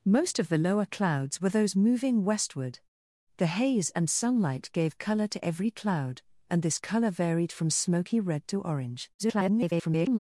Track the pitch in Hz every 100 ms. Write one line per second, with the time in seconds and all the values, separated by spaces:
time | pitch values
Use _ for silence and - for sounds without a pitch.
0 | 190 226 359 - 170 160 175 202 196 -
1 | 190 143 135 - 185 214 214 190 214 247
2 | 262 233 190 214 - 143 127 - _ _
3 | _ _ _ - 170 180 269 240 165 -
4 | 165 - 240 247 165 131 - 170 160 -
5 | - 214 208 - 170 165 220 - 208 170
6 | 131 127 _ - _ 175 160 - - 220
7 | 233 180 170 165 170 - 160 - - 175
8 | 180 233 185 147 - 196 175 147 123 123
9 | - _ 214 220 190 220 175 170 165 160
10 | 175 233 _